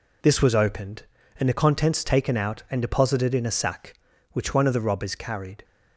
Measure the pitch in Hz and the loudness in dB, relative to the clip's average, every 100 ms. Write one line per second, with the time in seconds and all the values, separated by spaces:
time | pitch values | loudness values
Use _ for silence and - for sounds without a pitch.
0 | _ _ 151 143 135 113 107 - 98 107 | _ _ 2 4 4 4 2 -2 -12 -14
1 | - _ _ - 131 123 151 143 156 156 | -18 _ _ -2 -2 2 2 2 0 0
2 | - 135 139 120 104 110 - 127 117 - | 0 0 2 -2 -2 -6 -6 -4 -2 0
3 | 131 131 127 127 117 - - - - _ | 2 2 0 0 -2 -2 -4 -6 -18 _
4 | _ _ _ - - 135 139 123 110 95 | _ _ _ -6 -2 0 2 0 -2 -2
5 | 101 - - 107 95 98 _ _ _ | -6 -10 -8 -8 -10 -14 _ _ _